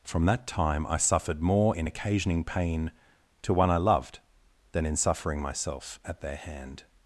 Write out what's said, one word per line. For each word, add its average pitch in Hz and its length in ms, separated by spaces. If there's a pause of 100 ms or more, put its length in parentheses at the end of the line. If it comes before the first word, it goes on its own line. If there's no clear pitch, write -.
From 82 220
that 104 220
time 78 400
I 80 100
suffered 80 440
more 101 340
in 80 140
occasioning 87 600
pain 82 460 (520)
to 101 100
One 90 180
I 87 60
loved, 85 420 (540)
than 82 120
in 78 120
suffering 78 440
myself 71 640
at 87 160
their 71 140
hand. 67 480 (220)